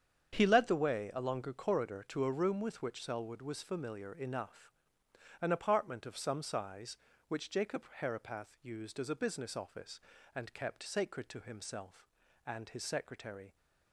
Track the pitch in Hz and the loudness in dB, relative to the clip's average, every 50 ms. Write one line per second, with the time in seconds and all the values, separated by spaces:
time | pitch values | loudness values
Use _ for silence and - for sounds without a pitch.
0 | _ _ _ _ _ _ - - 208 190 214 247 247 - 185 147 151 147 123 107 | _ _ _ _ _ _ 6 6 8 10 10 8 10 8 4 4 6 4 4 2
1 | 104 101 - 127 127 131 131 127 123 139 127 - - - 202 151 117 110 104 98 | 0 -2 -4 0 0 2 0 0 -2 -6 -8 -2 2 4 4 4 2 0 -4 -8
2 | 104 - - 143 135 135 135 147 175 190 196 196 214 226 - - - 120 - - | -8 -4 0 2 2 2 4 4 2 2 2 2 -2 -4 -4 -4 -6 -4 -4 -6
3 | - - 120 117 113 110 117 113 127 143 147 - - - 190 175 143 117 110 101 | -4 -2 -2 -2 -2 -4 -8 -8 -6 -6 -6 -6 -4 -4 -4 -2 -2 -4 -4 -6
4 | 98 98 98 165 135 127 131 127 110 - - - - - _ _ _ _ _ _ | -6 -8 -6 -4 -4 -2 -2 -2 -4 -4 -10 -20 -20 -20 _ _ _ _ _ _
5 | _ _ _ - - - - - 175 170 175 170 - - 208 214 - 185 127 113 | _ _ _ -20 -20 -20 -6 -2 2 2 2 2 6 4 4 4 4 0 -8 -6
6 | - 131 110 - - 143 139 151 151 - - 117 101 98 95 98 113 120 - _ | -6 -8 -8 -2 0 0 0 0 -2 0 -2 -2 -2 -2 -8 -10 -10 -12 -12 _
7 | _ _ _ _ _ _ 156 156 - - - 190 214 - - - - - - - | _ _ _ _ _ _ -2 -2 -2 0 0 0 0 2 -2 -6 -6 -8 -6 -2
8 | 156 131 117 107 - - 120 104 104 - - _ - 123 117 110 110 110 - - | -2 0 0 -2 -4 -6 -6 -6 -6 -10 -16 _ -10 -8 -6 -6 -6 -6 -4 -4
9 | 131 131 151 - 247 233 - - 123 110 - - 98 - _ 104 98 - - - | -2 -2 0 0 0 0 0 -2 -6 -4 -4 -4 -6 -4 _ -12 -10 -10 -14 -16
10 | - - - - - - _ 135 120 - _ - 139 113 - _ - - - 208 | -16 -20 -20 -20 -20 -10 _ -8 -8 -8 _ -4 -4 -4 -4 _ -12 -4 0 0
11 | 196 - - - 113 _ - - - - 117 104 - - - 104 95 92 - - | 0 0 -4 -8 -8 _ -10 -12 -10 -10 -12 -10 -10 -8 -8 -8 -8 -10 -18 -20
12 | - _ _ _ _ _ _ _ _ - 117 113 110 - - 120 - - - 147 | -20 _ _ _ _ _ _ _ _ -6 -6 -6 -8 -8 -8 -8 -4 -2 -2 -2
13 | - - 123 - - 117 101 98 98 98 _ _ _ _ _ _ _ _ | -2 -4 -12 -10 -10 -10 -10 -10 -12 -14 _ _ _ _ _ _ _ _